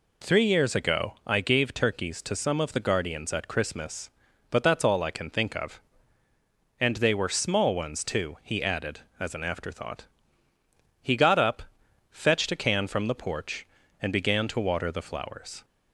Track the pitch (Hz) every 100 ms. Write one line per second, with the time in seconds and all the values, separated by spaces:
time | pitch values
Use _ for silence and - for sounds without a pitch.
0 | _ _ - 139 226 180 135 - - 82
1 | 85 - - 104 98 127 135 - 120 -
2 | 87 80 - 104 147 147 151 123 104 95
3 | 87 78 78 80 - - 104 85 78 -
4 | - _ _ _ _ 120 165 165 120 95
5 | 82 - 80 - 110 - 73 - _ _
6 | _ _ _ _ _ _ _ _ 123 107
7 | 113 101 92 - - 202 170 90 78 78
8 | - 113 80 - - 104 92 85 76 76
9 | - _ 90 82 85 82 85 - 58 -
10 | - _ _ _ _ _ _ _ _ _
11 | - 123 147 185 113 - - _ _ _
12 | _ - 151 165 - - 120 101 98 104
13 | 104 123 98 78 - - - _ _ _
14 | 101 98 98 104 110 - 98 85 85 82
15 | - 71 - - - - _ _ _